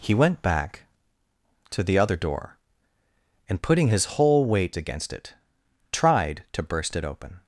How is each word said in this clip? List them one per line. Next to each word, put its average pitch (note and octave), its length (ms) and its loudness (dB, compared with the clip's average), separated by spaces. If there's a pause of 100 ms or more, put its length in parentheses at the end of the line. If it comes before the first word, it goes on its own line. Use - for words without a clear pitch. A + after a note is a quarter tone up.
He G#2 120 2
went D3+ 260 2
back D#2 440 -2 (840)
to - 140 -4
the F#2+ 160 2
other G2+ 160 2
door, - 420 -6 (920)
and F#2+ 140 -4
putting D#3+ 280 2
his G#2 160 2 (100)
whole D3 300 4
weight G2+ 300 0
against D#2 380 -8
it, - 220 -16 (560)
tried G2+ 600 2
to F2+ 100 -4
burst D#2+ 320 -4
it E2 80 -2
open. C#2+ 320 -10 (120)